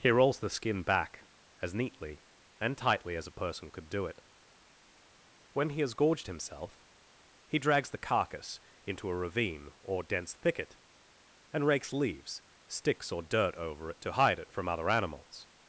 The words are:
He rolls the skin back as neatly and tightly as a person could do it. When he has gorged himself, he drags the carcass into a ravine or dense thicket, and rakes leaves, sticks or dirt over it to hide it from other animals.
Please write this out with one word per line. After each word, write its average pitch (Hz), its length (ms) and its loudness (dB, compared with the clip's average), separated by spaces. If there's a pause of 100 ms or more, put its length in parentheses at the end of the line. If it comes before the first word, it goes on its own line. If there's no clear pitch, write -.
He 131 80 4
rolls 127 300 6
the 104 100 -2
skin 101 320 -2
back 87 440 0 (360)
as 90 140 -4
neatly 80 480 -4 (360)
and 120 160 0
tightly 104 400 2
as 80 120 -4
a 90 40 -12
person 87 380 -6
could 78 180 -12
do 98 200 -2
it. - 120 -10 (1300)
When 147 160 2
he 147 120 -2
has 131 120 0
gorged 151 320 4
himself, 80 580 -10 (640)
he 156 120 0
drags 143 320 2
the - 80 -8
carcass - 600 -2 (240)
into 98 260 -4
a 90 60 0
ravine 87 580 -2 (100)
or 95 180 -2
dense 87 320 -4
thicket, - 460 -2 (760)
and 147 140 0
rakes 143 260 2
leaves, - 500 -2 (240)
sticks - 460 -2
or 85 100 -2
dirt 95 340 2
over 80 340 -6
it - 100 -10
to - 120 -6
hide 117 280 2
it 78 100 -12
from 90 200 -2
other 82 180 0
animals. 95 600 -2 (200)